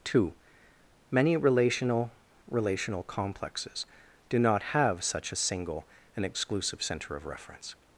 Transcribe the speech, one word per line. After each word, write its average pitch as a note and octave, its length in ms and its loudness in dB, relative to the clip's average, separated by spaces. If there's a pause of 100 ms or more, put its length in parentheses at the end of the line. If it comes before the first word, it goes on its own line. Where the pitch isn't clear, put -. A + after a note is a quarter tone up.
Two G2 320 2 (760)
Many C#3+ 220 4
relational B2 760 2 (380)
relational G2+ 540 -2
complexes - 840 -6 (440)
do B2 100 2
not A2 240 4
have A2 420 2
such - 300 -4
a - 40 -6
single E2+ 500 -4 (280)
and G2+ 100 -2
exclusive - 580 -4
center D2+ 320 -6
of D2 100 -10
reference. - 500 -12 (220)